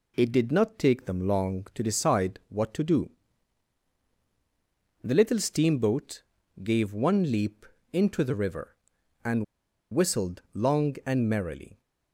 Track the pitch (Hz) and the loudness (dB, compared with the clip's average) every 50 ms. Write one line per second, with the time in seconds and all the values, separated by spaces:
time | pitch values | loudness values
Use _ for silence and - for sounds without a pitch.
0 | _ _ _ - 123 117 120 131 117 117 143 190 220 220 - - - 139 123 - | _ _ _ 0 0 4 4 0 2 2 2 2 2 0 -2 0 2 2 2 2
1 | - - 92 90 90 98 101 98 95 95 95 92 98 - _ - 113 110 104 - | -2 -6 -4 -2 0 0 2 2 0 0 -4 -6 -8 -10 _ -4 -4 -2 -2 0
2 | - 160 131 101 95 95 - - _ _ 98 101 110 - - - 156 156 170 120 | 0 2 2 2 0 -2 -4 -10 _ _ -4 -4 -4 -2 -2 -6 0 2 2 0
3 | - - _ _ _ _ _ _ _ _ _ _ _ _ _ _ _ _ _ _ | 0 -4 _ _ _ _ _ _ _ _ _ _ _ _ _ _ _ _ _ _
4 | _ _ _ _ _ _ _ _ _ _ _ _ _ _ _ _ _ _ _ _ | _ _ _ _ _ _ _ _ _ _ _ _ _ _ _ _ _ _ _ _
5 | - 110 127 180 220 - 247 214 - - - - 156 165 156 127 110 104 110 147 | -4 0 4 4 4 4 2 -2 -2 -2 0 2 2 2 2 2 2 0 0 0
6 | - - - - _ _ _ _ _ _ _ - 95 104 113 113 110 101 104 104 | -4 -10 -20 -20 _ _ _ _ _ _ _ -10 -4 0 0 0 0 -2 -2 -2
7 | 123 165 202 202 180 147 117 104 104 107 - _ - - _ _ _ _ - 170 | 0 2 2 2 0 0 0 -2 -2 -4 -6 _ -20 -20 _ _ _ _ 0 0
8 | 202 202 - - 151 127 - 101 101 95 82 78 - _ _ _ _ _ _ _ | 0 0 0 -2 -2 -2 -2 -2 -2 -4 -4 -8 -12 _ _ _ _ _ _ _
9 | _ _ _ _ _ 117 117 117 104 _ _ _ _ _ _ _ _ _ 110 151 | _ _ _ _ _ -2 -2 -2 -4 _ _ _ _ _ _ _ _ _ -2 0
10 | 185 180 - 117 95 90 90 - _ _ _ 98 107 127 147 151 147 147 135 - | 0 0 0 -2 -4 -4 -6 -10 _ _ _ -2 0 2 2 2 0 -2 -4 -6
11 | _ 135 131 131 117 107 110 104 92 82 73 71 - - - _ _ _ _ _ | _ -2 0 0 2 0 0 -2 -2 -4 -8 -12 -14 -20 -20 _ _ _ _ _
12 | _ _ | _ _